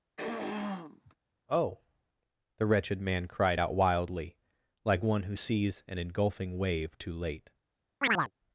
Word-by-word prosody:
"Oh!" - - +1 0.8
The 110 - +2
wretched 100 -2 +3
man 95 -2 -1
cried 90 -3 +3
out 85 +1 +2
wildly, 90 -3 +2 0.4
like - - +3
one 110 -3 +2
who 100 +1 -5
sees 100 -1 0
an 95 - -7
engulfing 90 +1 -1
wave 85 -4 -1
too 85 - -6
late. 85 -2 -6
95 Hz, 110 wpm, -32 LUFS, 85-100 Hz, 0.8 s, wretched